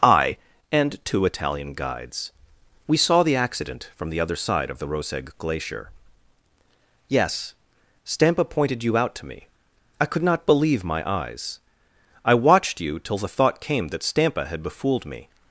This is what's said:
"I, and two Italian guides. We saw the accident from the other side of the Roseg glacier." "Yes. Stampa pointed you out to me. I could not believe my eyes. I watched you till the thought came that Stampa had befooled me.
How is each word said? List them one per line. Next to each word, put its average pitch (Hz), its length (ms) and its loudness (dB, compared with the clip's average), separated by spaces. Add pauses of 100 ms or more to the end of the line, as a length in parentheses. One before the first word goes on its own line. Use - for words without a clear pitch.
"I, 80 340 6 (340)
and 147 320 0
two 95 220 0
Italian 71 480 -2
guides. 64 580 -8 (560)
We 156 100 2
saw 175 260 4
the 156 120 2
accident - 640 -4
from 80 120 -6
the 80 100 -2
other 85 160 0
side 80 340 -2
of 65 100 -10
the 73 80 -6
Roseg 71 500 -6
glacier." 80 540 -6 (1160)
"Yes. 110 480 -2 (480)
Stampa 165 420 2
pointed 135 380 -2
you 117 120 2
out 117 200 0
to - 100 -12
me. - 240 -14 (500)
I 156 60 2
could 160 180 -4
not 170 220 0
believe 147 380 4
my 80 260 -2
eyes. 73 500 -6 (640)
I 117 120 6
watched 156 440 4
you 80 200 -4
till - 180 -4
the 98 100 -4
thought - 320 2
came 120 300 -4
that 80 140 -8
Stampa 151 420 0
had 80 160 -8
befooled 120 440 -2
me. 60 260 -12 (180)